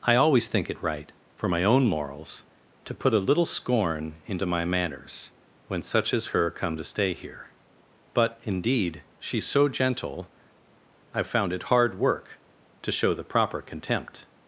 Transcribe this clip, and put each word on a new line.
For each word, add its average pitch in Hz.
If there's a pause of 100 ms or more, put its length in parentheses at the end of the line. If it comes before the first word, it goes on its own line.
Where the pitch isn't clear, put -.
I 120
always 135
think 98
it -
right, 78 (240)
for -
my 87
own 127
morals, 76 (400)
to 120
put 127
a 107
little 147
scorn 80 (100)
into 92
my 87
manners 87 (360)
when 87
such -
as 117
her 85
come 82
to 78
stay 98
here; - (640)
but, 113
indeed, 92 (140)
she's -
so 143
gentle, 92 (800)
I've 117
found 101
it 90
hard 120
work 127 (420)
to 104
show 98
the 80
proper 107
contempt." - (220)